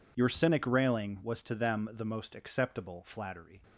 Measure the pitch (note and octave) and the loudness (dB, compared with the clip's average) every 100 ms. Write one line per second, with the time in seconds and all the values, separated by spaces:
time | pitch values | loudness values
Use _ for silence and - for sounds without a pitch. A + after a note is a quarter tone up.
0 | - - B2 - E3 D#3 B2 B2+ C3 A#2 | -8 2 2 6 4 4 4 4 4 2
1 | G2+ G2 A2 A2+ - A2 A#2 G#2+ G#2+ A2+ | -2 -6 -4 -6 -4 0 0 0 -2 -4
2 | A2 A2 - A2+ - - B2+ - F2 F2 | -4 -4 -6 -12 -6 -2 0 -2 -10 -12
3 | - - G2 F2+ D#2+ F#2 - | -12 -8 -8 -8 -14 -20 -20